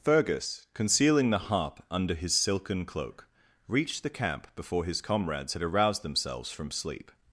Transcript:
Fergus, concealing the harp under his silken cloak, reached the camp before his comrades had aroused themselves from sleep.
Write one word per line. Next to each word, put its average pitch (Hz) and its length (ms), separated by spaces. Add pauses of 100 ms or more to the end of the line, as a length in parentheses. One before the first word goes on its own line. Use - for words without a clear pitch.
Fergus, 147 680
concealing 139 560
the 104 220
harp 85 400
under 90 240
his 82 180
silken 95 520
cloak, - 420 (400)
reached 143 340
the 147 80
camp 82 460
before 87 280
his 85 160
comrades 78 540
had 85 120
aroused 101 400
themselves 65 460
from 76 220
sleep. - 400 (220)